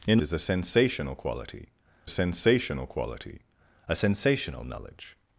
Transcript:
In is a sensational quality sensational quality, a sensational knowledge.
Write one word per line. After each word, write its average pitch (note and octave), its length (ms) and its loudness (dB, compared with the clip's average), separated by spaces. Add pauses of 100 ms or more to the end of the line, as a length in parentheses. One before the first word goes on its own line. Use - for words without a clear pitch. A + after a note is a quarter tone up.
In G#2+ 140 6
is A#2 100 -2
a E2 80 0
sensational F#2 760 0
quality - 540 -8 (400)
sensational F2+ 800 2
quality, - 560 -8 (460)
a E2+ 80 -2
sensational G2+ 680 2
knowledge. - 520 -14 (240)